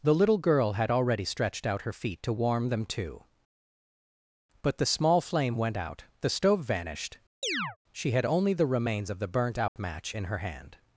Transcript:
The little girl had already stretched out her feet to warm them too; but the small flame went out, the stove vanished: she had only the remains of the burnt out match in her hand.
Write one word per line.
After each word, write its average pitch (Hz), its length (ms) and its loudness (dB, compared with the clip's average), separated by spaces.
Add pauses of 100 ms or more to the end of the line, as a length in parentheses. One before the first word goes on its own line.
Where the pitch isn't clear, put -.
The 151 120 6
little 202 240 4
girl 139 340 4
had 110 160 0
already 120 340 2
stretched - 440 -2
out 101 160 0
her 113 100 -4
feet 98 300 -6
to 120 100 0
warm 117 360 0
them 113 180 -2
too; 80 380 -6 (1400)
but 139 160 0
the 143 60 2
small 165 360 2
flame 131 360 0
went 113 200 0
out, 80 280 -6 (160)
the 139 80 0
stove 190 340 2
vanished: 85 560 -6 (760)
she - 180 -4
had 123 140 2
only 190 260 2
the 170 140 2
remains 113 440 0
of 95 100 -6
the 101 80 -2
burnt 120 300 -2
out 110 220 -2
match 87 380 -8
in 104 80 -4
her 92 160 -4
hand. 80 380 -10 (180)